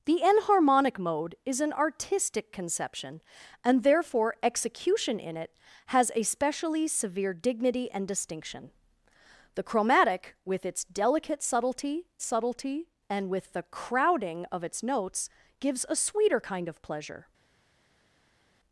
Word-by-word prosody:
The 320 +4 +3
enharmonic 345 - +6
mode 170 -3 -4
is 265 +2 -1
an 300 0 0
artistic 300 - -1
conception, 160 -5 -6 0.4
and 250 +1 +5
therefore 280 -6 +4
execution 240 - 0
in 165 -2 -10
it 165 0 -9 0.4
has 250 -2 +4
a 225 - +1
specially 305 - 0
severe 195 - -1
dignity 250 +5 -1
and 195 -1 -5
distinction. 175 -5 -6 0.8
The - - -4
chromatic, 225 - +4
with 190 0 -4
its 180 - -3
delicate 275 - 0
subtlety 275 +7 -1
subtlety 270 +7 -3 0.2
and 200 -1 -3
with 190 -1 -5
the 180 - -5
"crowding" 205 - 0
of 180 -1 -6
its 170 - -6
notes, 225 -6 -2 0.3
gives 270 -2 -1
a 315 - -2
sweeter 425 - +3
kind 185 -4 -6
of 160 - -11
pleasure. 150 -2 -10
240 Hz, 125 wpm, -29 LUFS, 190-290 Hz, 0.8 s, enharmonic